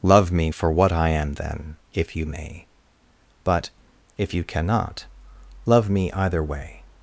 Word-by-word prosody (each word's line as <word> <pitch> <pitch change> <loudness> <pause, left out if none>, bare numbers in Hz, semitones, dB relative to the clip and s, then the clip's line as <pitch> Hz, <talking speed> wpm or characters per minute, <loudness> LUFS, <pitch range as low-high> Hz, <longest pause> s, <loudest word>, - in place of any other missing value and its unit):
Love 95 -1 +7
me 85 -3 +2
for 80 +1 0
what 90 +3 +5
I 80 0 +2
am, 75 -2 0
then, 75 +1 -8 0.2
if - - -3
you 80 -1 -3
may; 75 -3 -11 0.7
But, - - +1 0.5
if - - -3
you 85 -1 -2
cannot, - - -2 0.6
love 120 -3 +6
me 95 -2 +1
either 95 -4 0
way. 70 -2 -9
85 Hz, 155 wpm, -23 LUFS, 80-95 Hz, 0.7 s, Love